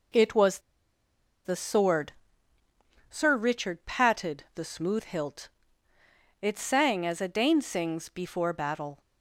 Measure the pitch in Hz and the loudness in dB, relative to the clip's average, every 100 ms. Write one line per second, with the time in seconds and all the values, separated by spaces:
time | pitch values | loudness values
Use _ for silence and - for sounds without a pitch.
0 | _ 233 226 226 196 - _ _ _ _ | _ 4 4 6 4 2 _ _ _ _
1 | _ _ _ _ - 180 - 220 196 160 | _ _ _ _ -8 -6 0 2 4 2
2 | 147 - _ _ _ _ _ _ _ _ | -2 -14 _ _ _ _ _ _ _ _
3 | _ - 311 262 226 240 196 170 - - | _ 0 2 2 0 -2 -4 -6 -8 2
4 | 247 208 175 143 - - 160 - 170 214 | 2 2 -4 -8 -12 -10 -10 -4 -2 -2
5 | - 175 147 - - _ _ _ _ _ | -4 -6 -6 -8 -20 _ _ _ _ _
6 | _ _ _ _ 208 214 - 269 294 190 | _ _ _ _ -6 -4 0 2 2 2
7 | 175 170 190 214 269 320 - 185 165 160 | -2 -4 -4 0 2 2 2 -4 -2 -4
8 | - - 180 180 170 165 147 156 147 143 | -8 -10 -8 -2 -2 -2 -4 -4 -8 -12
9 | _ _ | _ _